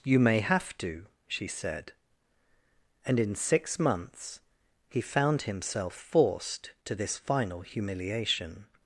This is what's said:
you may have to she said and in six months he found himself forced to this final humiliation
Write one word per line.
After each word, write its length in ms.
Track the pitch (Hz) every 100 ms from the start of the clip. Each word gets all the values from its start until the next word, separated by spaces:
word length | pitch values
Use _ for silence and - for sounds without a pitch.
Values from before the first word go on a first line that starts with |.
you 160 | 135 131
may 200 | 117 110
have 380 | 104 185 - -
to 260 | 92 82 95 _ _
she 200 | - 95
said 460 | - 92 78 - _ _ _ _ _ _ _ _ _ _ _
and 140 | - 123
in 160 | 104
six 440 | 98 - 160 - -
months 600 | 156 92 90 - - - _ _ _ _ _
he 120 | 127
found 420 | - 143 143 147
himself 500 | - 98 - 107 92
forced 800 | - - 165 117 90 - - - -
to 100 | -
this 220 | 110 101 -
final 440 | - 139 104 87
humiliation 1040 | 90 117 101 92 92 113 107 - 80 95 104 _